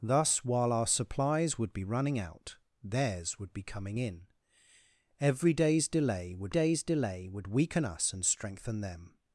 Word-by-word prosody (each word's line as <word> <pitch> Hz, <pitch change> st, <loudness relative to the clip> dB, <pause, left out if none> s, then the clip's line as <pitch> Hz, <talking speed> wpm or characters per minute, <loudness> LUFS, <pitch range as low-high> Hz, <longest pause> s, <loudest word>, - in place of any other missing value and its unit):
Thus, 140 Hz, +7 st, +4 dB
while 120 Hz, -1 st, +2 dB
our 115 Hz, 0 st, +1 dB
supplies 145 Hz, +3 st, +2 dB
would 115 Hz, -, -3 dB
be 95 Hz, -, -6 dB
running 130 Hz, +7 st, -1 dB
out, 90 Hz, -8 st, -9 dB, 0.3 s
theirs 100 Hz, -6 st, -2 dB
would 100 Hz, -2 st, -12 dB
be 100 Hz, -, -9 dB
coming 100 Hz, +3 st, -7 dB
in. 95 Hz, -8 st, -5 dB, 0.9 s
Every 145 Hz, +4 st, +4 dB
day's 155 Hz, -1 st, +4 dB
delay 105 Hz, -, -1 dB
would 100 Hz, -, -9 dB
day's 160 Hz, -1 st, +2 dB
delay 105 Hz, -, -2 dB
would 100 Hz, 0 st, -10 dB
weaken 155 Hz, -, +1 dB
us 90 Hz, -4 st, 0 dB
and 95 Hz, -2 st, -4 dB
strengthen 105 Hz, +3 st, 0 dB
them. 90 Hz, -3 st, -11 dB
115 Hz, 160 wpm, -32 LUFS, 95-145 Hz, 0.9 s, Thus